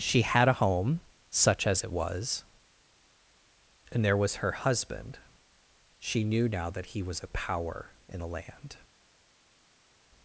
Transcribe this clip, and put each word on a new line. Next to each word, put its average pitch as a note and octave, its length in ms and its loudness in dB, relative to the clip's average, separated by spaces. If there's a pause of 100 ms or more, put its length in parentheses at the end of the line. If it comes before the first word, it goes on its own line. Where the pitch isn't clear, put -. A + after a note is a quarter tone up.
She - 220 4
had B2 240 6
a B2+ 140 2
home, G#2 420 2 (280)
such - 380 2
as F#2+ 160 2
it F2+ 100 -8
was. F2 540 -4 (1500)
And A2+ 140 0
there G2+ 120 4
was G2+ 200 2
her F#2+ 160 -2
husband. - 680 -4 (800)
She - 240 -2
knew A2+ 280 2
now F2 180 -2
that F#2 240 -8
he G#2 100 -4
was F2+ 200 -6
a - 60 -12
power - 640 -4 (140)
in F#2 140 -10
the E2+ 80 -6
land. E2+ 520 -10 (1500)